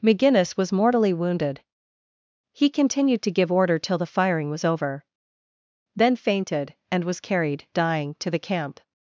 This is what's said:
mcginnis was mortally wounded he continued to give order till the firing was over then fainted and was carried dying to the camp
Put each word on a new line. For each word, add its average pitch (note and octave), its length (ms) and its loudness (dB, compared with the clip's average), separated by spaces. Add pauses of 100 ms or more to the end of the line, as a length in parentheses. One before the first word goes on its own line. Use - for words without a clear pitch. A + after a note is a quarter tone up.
mcginnis A3 540 4
was F#3+ 140 -2
mortally G#3+ 420 2
wounded E3 480 -4 (880)
he C#4+ 180 2
continued C#4 520 0
to G#3 100 -2
give E3+ 200 2
order F3+ 260 2
till F3+ 200 -2
the F3 80 -2
firing E3+ 440 -2
was D3+ 160 -6
over D3 400 -2 (920)
then A#3+ 200 2
fainted F#3+ 600 -4 (160)
and F3+ 120 0
was F3 160 -4
carried E3 540 -4
dying D#3+ 460 -2
to - 120 -6
the E3 80 -2
camp D#3+ 400 -6 (260)